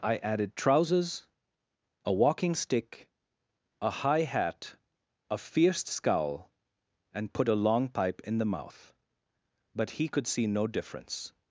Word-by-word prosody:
I 115 +1 +2
added 105 -1 -2
trousers, 170 +5 +3 0.8
a - - +1
walking 160 - +3
stick, 125 -6 -2 0.7
a - - +1
high 145 +3 +2
hat, 160 - -2 0.5
a - - -1
fierce 170 +1 +3
scowl 70 -2 -1 0.6
and 105 +1 -6
put 130 - +1
a 110 - +5
long 110 +5 +3
pipe 95 -7 -2
in 110 +2 -2
the 110 - +1
mouth, 100 -5 -6 0.8
but 110 - -2
he 155 - -1
could 145 -5 -2
see 120 -3 +1
no 105 0 +1
difference. 110 - -7
115 Hz, 135 wpm, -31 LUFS, 105-155 Hz, 0.8 s, a